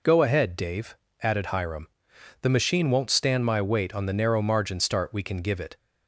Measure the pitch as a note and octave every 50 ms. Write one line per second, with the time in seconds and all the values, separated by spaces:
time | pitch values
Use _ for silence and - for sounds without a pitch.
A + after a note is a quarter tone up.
0 | _ D#3+ E3 E3+ D3+ A#2+ C3 D#3 B2+ F#2 F2+ - F#2 E2+ F2 G2+ A2+ - - _
1 | _ _ _ _ - A2 G#2+ G#2 F#2+ - F#2+ F#2+ F2 E2+ E2 D2+ D#2 _ _ _
2 | _ _ _ - - - - _ - B2+ B2+ B2+ - - F3+ F3+ E3+ C#3+ B2 C3
3 | C3 A2 - - - C3+ C3 B2+ A#2+ A#2 A2 G#2 G2 G2 A2+ G#2+ F#2+ F2+ - G2+
4 | G2 F#2+ G2 G2+ A2 A2+ A2+ A2 G#2 G#2+ A2 A2 G2+ - G2 F2 - - - G2
5 | F2+ - - G#2 F#2 - G2 F#2 F2 G#2 G2+ F#2 E2 - - _ _ _ _ _
6 | _